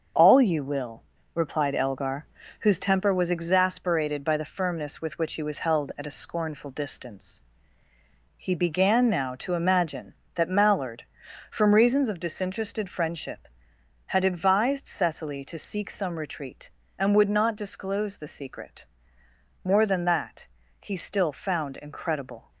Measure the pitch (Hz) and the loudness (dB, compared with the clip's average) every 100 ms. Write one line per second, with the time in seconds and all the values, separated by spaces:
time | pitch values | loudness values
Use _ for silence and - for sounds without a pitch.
0 | _ - 170 269 220 160 135 139 120 113 | _ 6 8 8 6 2 -2 -4 -4 -12
1 | _ _ _ 165 156 160 143 139 135 135 | _ _ _ -4 -2 0 0 0 -2 -2
2 | 135 139 - _ - - 214 190 - 190 | -4 -6 -10 _ -20 -2 0 2 2 2
3 | 202 185 175 170 165 185 185 - 180 165 | 2 2 0 0 2 2 2 0 0 0
4 | 151 147 143 151 151 - 185 165 147 - | 0 -2 -2 -2 -4 -4 -4 -2 -4 -4
5 | 160 - 160 - 151 147 165 156 139 - | -6 -4 -4 -2 -2 -2 0 0 -2 -8
6 | 143 - - 170 160 147 143 135 143 - | -2 -2 0 -2 -4 -6 -8 -6 -4 -4
7 | 123 98 - - _ _ _ _ _ _ | -6 -8 -4 -4 _ _ _ _ _ _
8 | _ _ _ _ - 170 170 170 190 233 | _ _ _ _ -4 -2 0 2 2 4
9 | 247 165 131 127 - 175 175 185 165 131 | 2 0 -2 -6 -4 0 2 2 0 -4
10 | 101 - _ - 170 185 208 190 127 113 | -12 -20 _ -2 0 4 4 2 -2 -8
11 | - _ - - - - 214 208 240 269 | -18 _ -20 -20 -16 2 4 6 6 4
12 | 247 175 170 - 185 185 214 - 196 - | 0 -2 -2 -2 -2 -2 -2 -2 -4 -2
13 | 165 170 - 110 - _ _ _ _ _ | -2 -2 -6 -10 -16 _ _ _ _ _
14 | - 190 190 175 190 196 247 277 - - | -2 2 2 2 2 4 2 -2 -2 0
15 | 170 - 151 139 139 175 - 208 208 - | 0 0 -4 -6 -6 -2 0 0 -2 -4
16 | 185 165 151 - 135 - - _ _ - | -4 -4 -8 -8 -10 -10 -18 _ _ -2
17 | 196 202 202 208 226 214 202 - 190 202 | 2 4 4 2 0 -2 -4 -4 -4 -4
18 | 208 - 143 - 139 - 87 - - _ | -2 -6 -6 -6 -6 -10 -14 -16 -20 _
19 | _ _ _ _ _ _ 185 202 214 185 | _ _ _ _ _ _ 0 2 2 2
20 | 175 165 113 - - _ _ _ - 196 | 2 0 -2 -14 -20 _ _ _ -6 -4
21 | - 202 170 - - 170 143 135 151 143 | -2 0 0 -2 -4 -2 -4 -8 -14 -8
22 | - 147 135 113 _ _ | -4 -4 -4 -14 _ _